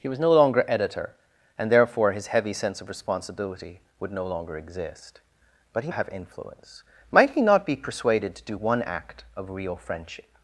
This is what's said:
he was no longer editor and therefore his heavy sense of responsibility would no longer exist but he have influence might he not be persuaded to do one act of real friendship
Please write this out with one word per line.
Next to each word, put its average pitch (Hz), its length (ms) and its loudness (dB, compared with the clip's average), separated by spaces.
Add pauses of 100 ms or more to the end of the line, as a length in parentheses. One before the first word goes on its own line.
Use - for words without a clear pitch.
he - 80 -6
was 131 100 -6
no 165 140 4
longer 135 340 6
editor 104 480 -2 (440)
and 110 120 0
therefore 117 400 6
his 101 160 -6
heavy 107 260 0
sense 98 280 -4
of 98 80 -16
responsibility 92 920 -8 (180)
would 101 120 -6
no 95 140 -4
longer 85 320 -6
exist 80 640 -12 (520)
but 120 100 -2
he 160 80 -8
have - 220 -4
influence - 720 -16 (260)
might 277 220 6
he 302 100 0
not 208 240 4
be 143 100 -2
persuaded 107 600 -2
to - 80 -20
do 107 120 -8
one 110 300 -2
act - 400 -10 (140)
of 95 140 -10
real 95 260 -6
friendship - 480 -10 (180)